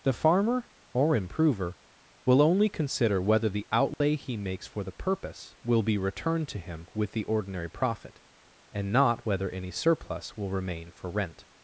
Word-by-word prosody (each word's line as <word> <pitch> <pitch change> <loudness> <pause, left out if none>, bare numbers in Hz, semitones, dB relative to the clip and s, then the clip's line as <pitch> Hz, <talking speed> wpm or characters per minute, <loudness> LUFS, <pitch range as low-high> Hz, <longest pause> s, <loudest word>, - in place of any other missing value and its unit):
The 135 - +3
farmer 200 - +3 0.3
or 150 +5 +4
improver 95 - +1 0.5
will 130 +2 +7
only 185 +8 +5
consider 120 - +1
whether 110 +3 +3
the 105 +1 -4
outlay 145 +2 +3
he 135 -4 -6
makes 95 -3 -5
for 105 - -6
the 95 - -8
purpose 190 - -5
will 120 -2 +3
be 110 0 +2
returned 155 +12 -1
to 105 - -6
him 85 -1 -11
with 105 -1 -1
the 110 - -2
ordinary 95 -6 -2
profit, - - -4 0.5
and 100 -1 -4
not 120 -2 +4
whether 95 -2 0
any 90 0 -7
surplus 155 - -1
will 100 -2 -4
remain 90 -3 -4
for 90 +1 -10
rent. 95 -5 -4
110 Hz, 170 wpm, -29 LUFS, 95-140 Hz, 0.5 s, will